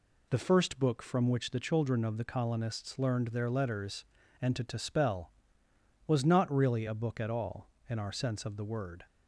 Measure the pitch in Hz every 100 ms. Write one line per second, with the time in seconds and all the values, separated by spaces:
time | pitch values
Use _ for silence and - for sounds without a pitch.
0 | _ _ _ 123 - 185 175 - 131 113
1 | - 127 120 123 - 123 - 160 139 123
2 | 113 110 117 127 117 117 113 - - -
3 | 131 123 113 120 120 127 131 104 101 -
4 | - _ _ _ 127 123 117 113 - 160
5 | 135 92 85 _ _ _ _ _ _ _
6 | - 151 143 180 190 139 135 117 110 110
7 | 117 - 110 117 101 - - _ - 117
8 | 101 - 127 107 110 104 104 113 90 87
9 | - _